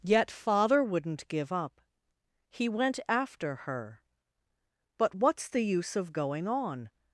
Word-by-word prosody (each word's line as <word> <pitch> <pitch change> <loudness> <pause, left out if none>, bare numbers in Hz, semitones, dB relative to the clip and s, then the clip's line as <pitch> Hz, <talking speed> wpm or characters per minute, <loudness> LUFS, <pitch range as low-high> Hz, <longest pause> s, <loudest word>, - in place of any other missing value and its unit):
"Yet 220 +5 +5
father 220 +6 +4
wouldn't 165 - -3
give 155 -2 -3
up. 170 -6 -4 0.7
He 240 - -2
went 255 +3 +1
after 225 - -1
her.... 120 -5 -8 1.0
But 220 -4 +2
what's 280 +11 +2
the 245 -3 0
use 180 -2 -1
of 180 -5 -2
going 150 +4 -3
on? 215 - -3
190 Hz, 135 wpm, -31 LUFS, 150-235 Hz, 1.0 s, Yet